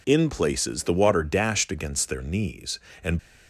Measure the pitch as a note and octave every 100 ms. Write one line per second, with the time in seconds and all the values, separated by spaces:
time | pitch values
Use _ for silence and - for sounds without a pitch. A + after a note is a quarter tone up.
0 | - D3+ D#3+ - D#2+ C2+ - A#1 - F2
1 | G#2 F#2 D2+ F#2+ A2 G#2+ - D2+ D2+ C2+
2 | - C2 C2 F#2+ G2 - - - - -
3 | E2+ E2+ - -